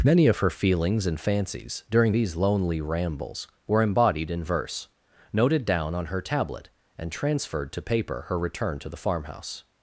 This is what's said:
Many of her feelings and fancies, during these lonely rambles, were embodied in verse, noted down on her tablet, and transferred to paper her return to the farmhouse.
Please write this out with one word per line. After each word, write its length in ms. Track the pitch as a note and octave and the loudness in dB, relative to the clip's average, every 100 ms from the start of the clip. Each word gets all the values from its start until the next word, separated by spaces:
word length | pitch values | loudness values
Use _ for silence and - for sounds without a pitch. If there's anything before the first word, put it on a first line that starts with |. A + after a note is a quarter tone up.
Many 220 | A#2 F3 | 6 6
of 140 | C#3+ G2+ | 6 4
her 100 | F#2 | 0
feelings 560 | - G2 F2 E2+ A2 | 2 2 4 2 2
and 140 | F#2+ D#2 | 0 0
fancies, 640 | - G2+ G2 - - - _ | 0 0 -2 -6 -8 -10 _
during 220 | A2+ A2+ | 4 4
these 260 | A2 G#2 E2 | 2 0 2
lonely 420 | G2 G2+ F2+ D#2+ | 2 2 2 0
rambles, 680 | D2+ E2 F2 C#2+ C2 - - _ - | -2 -2 -2 -4 -8 -10 -14 _ 0
were 140 | G#2+ | 2
embodied 500 | A2 G2 A#2 D#2 D#2+ | 4 4 4 2 -4
in 140 | F2 | -4
verse, 420 | E2 E2+ - - - _ _ _ _ | -2 -2 -2 -10 -12 _ _ _ _
noted 320 | G#2+ B2+ D#3 | 2 2 2
down 280 | G#2+ F2 D#2 | 2 0 0
on 120 | F2 | -2
her 160 | E2+ F#2+ | -2 -4
tablet, 480 | - D3 F2 C2 - _ _ - | -2 -2 -2 -6 -14 _ _ -8
and 140 | - | -8
transferred 640 | - D3 D3 - D#2 C#2+ | -4 -2 -2 -2 -4 -4
to 80 | - | -8
paper 440 | - A#2 - B1 - | -2 -2 0 -6 -4
her 100 | F2+ | -2
return 400 | E2+ - G#2 D2 | -2 -2 -4 -4
to 100 | - | -8
the 60 | |
farmhouse. 680 | - G#2 E2+ D2+ - - - _ _ | -6 -2 -2 -4 -12 -12 -14 _ _